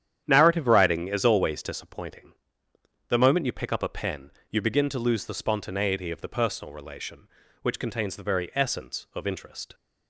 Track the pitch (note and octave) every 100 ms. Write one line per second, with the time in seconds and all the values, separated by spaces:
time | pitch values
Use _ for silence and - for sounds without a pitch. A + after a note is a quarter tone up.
0 | _ _ - C#3 E3 E3 B2+ G#2+ F#2 E2+
1 | F2+ G2+ A#2+ G#2 E2+ D2+ - E2 - -
2 | E2 - E2+ _ _ _ _ _ _ _
3 | _ A#2+ B2+ E3+ C#3 - A#2+ A2+ F#2 -
4 | G2 D2 C#2 _ _ G#2+ G#2+ B2 C#3+ -
5 | A#2+ A2+ - G#2 - G#2+ - G2 G2+ F#2+
6 | F2+ E2 - - A2+ - D#2+ D2 D2 C#2+
7 | - - _ _ _ _ B2 - A#2 A2+
8 | G#2 G2+ G2 F#2 F2+ C#3 C3+ - B1+ -
9 | - F#2 F#2+ F#2 - - - - _ _